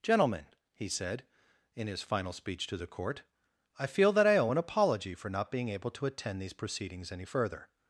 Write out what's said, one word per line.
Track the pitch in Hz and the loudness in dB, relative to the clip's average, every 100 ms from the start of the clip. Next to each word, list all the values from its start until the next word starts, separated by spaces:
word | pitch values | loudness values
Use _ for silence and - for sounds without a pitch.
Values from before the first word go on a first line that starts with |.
"Gentlemen," | - 226 143 87 73 _ _ | 4 6 6 2 -8 _ _
he | _ 101 | _ -6
said, | - 92 113 _ _ _ _ _ | -4 -4 -6 _ _ _ _ _
in | - 107 | -8 -6
his | 92 | -6
final | - 104 90 | -2 0 0
speech | - - 87 - | -6 -8 -6 -6
to | 92 | -6
the | 85 | -6
court, | - 92 143 _ _ _ _ _ - | -6 -6 -6 _ _ _ _ _ -8
"I | 139 | -4
feel | - 196 | 4 6
that | 208 208 | 6 6
I | 208 | 6
owe | 113 | 4
an | 147 | 0
apology | 170 214 202 110 95 | 0 2 4 2 -2
for | 87 - | -8 -4
not | 98 104 | -4 -2
being | 131 120 | -4 -4
able | 101 123 | -4 -6
to | - 139 | -4 -6
attend | 135 113 95 | -4 -6 -6
these | 95 | -8
proceedings | - 104 - 95 90 90 | -8 -8 -6 -8 -10 -10
any | 92 | -12
further. | 92 135 110 80 - _ | -6 -2 -2 -4 -16 _